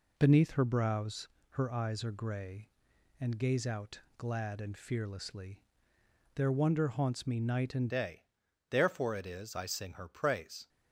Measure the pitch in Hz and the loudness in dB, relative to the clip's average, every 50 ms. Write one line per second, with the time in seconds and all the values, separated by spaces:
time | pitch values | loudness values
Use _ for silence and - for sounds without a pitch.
0 | _ _ _ _ 147 143 147 151 160 - - 139 131 120 120 120 113 110 107 107 | _ _ _ _ 8 10 10 10 8 6 4 0 2 2 2 2 2 2 2 0
1 | 107 107 - - - - _ _ _ _ - - 131 120 123 120 113 110 110 107 | -2 -4 -8 -10 -14 -14 _ _ _ _ -4 -4 -2 -2 -2 -2 -2 -2 -4 -4
2 | 110 117 107 101 117 110 104 101 98 92 95 101 107 _ _ _ _ _ _ _ | -4 -6 -6 -4 -4 -4 -4 -4 -6 -8 -10 -12 -14 _ _ _ _ _ _ _
3 | _ _ _ _ 135 120 117 107 127 127 131 127 113 123 113 104 101 - - - | _ _ _ _ -4 -4 -2 0 0 0 0 0 0 -2 -4 -6 -8 -10 -14 -20
4 | - _ _ - 120 117 117 113 110 107 104 104 107 104 101 - - - 127 113 | -20 _ _ -8 -6 -4 -4 -2 -4 -4 -6 -6 -6 -8 -8 -10 -6 -4 -2 -2
5 | 110 101 98 95 - - - 101 92 95 101 - _ _ _ _ _ _ _ _ | -2 -4 -6 -8 -10 -10 -10 -10 -12 -12 -14 -16 _ _ _ _ _ _ _ _
6 | _ _ _ _ _ _ _ - 139 135 131 131 151 160 165 151 156 131 110 123 | _ _ _ _ _ _ _ 0 0 2 2 4 4 4 4 4 2 0 2 0
7 | 143 127 123 - - 131 120 117 113 120 123 127 127 123 - 131 123 113 123 127 | 0 0 0 -2 -2 -2 0 0 0 0 0 0 -2 0 0 -2 0 0 0 -2
8 | 113 87 80 - _ _ _ _ _ _ _ _ _ _ - 127 160 185 - - | -2 -4 -8 -14 _ _ _ _ _ _ _ _ _ _ 4 4 4 4 2 0
9 | 135 117 110 98 92 92 87 90 104 113 - 90 92 95 - - 104 90 85 - | -2 -2 -2 -4 -6 -8 -8 -10 -10 -8 -8 -8 -6 -6 -6 -6 -6 -10 -10 -12
10 | 90 87 _ - - 147 127 90 82 - - - - _ _ _ _ _ | -14 -14 _ 0 2 2 2 0 -4 -12 -16 -16 -16 _ _ _ _ _